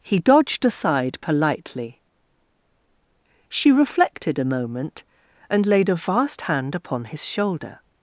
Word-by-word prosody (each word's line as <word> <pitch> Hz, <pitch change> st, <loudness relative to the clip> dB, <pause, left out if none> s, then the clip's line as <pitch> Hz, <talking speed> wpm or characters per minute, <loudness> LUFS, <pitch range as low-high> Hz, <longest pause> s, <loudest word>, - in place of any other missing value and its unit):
He 195 Hz, -, 0 dB
dodged 275 Hz, -, +4 dB
aside 140 Hz, -, 0 dB
politely. 145 Hz, -6 st, -3 dB, 1.5 s
She 295 Hz, -, +4 dB
reflected 285 Hz, -, +2 dB
a 135 Hz, -, -1 dB
moment, 130 Hz, +2 st, -5 dB, 0.5 s
and 205 Hz, 0 st, +2 dB
laid 200 Hz, -1 st, +3 dB
a 190 Hz, -, +3 dB
vast 235 Hz, -, -1 dB
hand 140 Hz, -3 st, -3 dB
upon 130 Hz, -9 st, -6 dB
his 145 Hz, +7 st, -7 dB
shoulder. 200 Hz, -6 st, -4 dB
165 Hz, 120 wpm, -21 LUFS, 130-205 Hz, 1.5 s, dodged